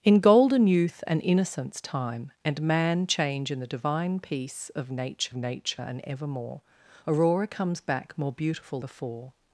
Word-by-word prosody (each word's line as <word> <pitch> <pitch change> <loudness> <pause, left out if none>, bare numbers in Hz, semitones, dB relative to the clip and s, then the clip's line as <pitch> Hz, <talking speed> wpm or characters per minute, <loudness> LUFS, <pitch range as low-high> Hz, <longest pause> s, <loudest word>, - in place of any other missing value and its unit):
In 205 -1 +9
golden 240 +4 +8
youth 175 -3 +3
and 160 -2 0
innocence 180 -7 0
time 125 -1 -6
and 155 -1 -1
man 165 +3 +2
change 140 -6 0
in 140 - -4
the 125 - -8
divine 155 +9 -2
peace 140 -6 -7
of 140 -4 -7
nature 130 -1 -4
nature, 125 0 -4
and 125 +1 -8
evermore 140 -3 -8 0.5
Aurora 165 +6 +3
comes 175 -5 -4
back 135 -5 -4
more 140 -3 -3
beautiful 155 0 -5
before. 130 -1 -11
150 Hz, 150 wpm, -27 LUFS, 130-175 Hz, 0.5 s, In